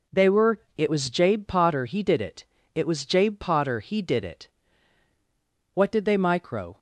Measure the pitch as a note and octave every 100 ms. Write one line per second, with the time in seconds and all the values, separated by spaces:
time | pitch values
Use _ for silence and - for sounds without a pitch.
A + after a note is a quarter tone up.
0 | _ F#3+ F#3+ G3+ A3+ G#3+ _ - D#3 D3+
1 | C3 C#3+ F3 G#3+ G3+ F#3 E3+ C#3+ B2 G3
2 | G3 D3 F#2 - _ _ _ D#3 D#3+ D#3
3 | - F#3 G#3+ G#3 - D#3 C#3 A#2 - G#3+
4 | F3+ A#2+ F#2+ D2+ - _ _ _ _ _
5 | _ _ _ _ _ _ _ - G3 A3
6 | G3+ G3+ F3+ F3 - A2 F2 G2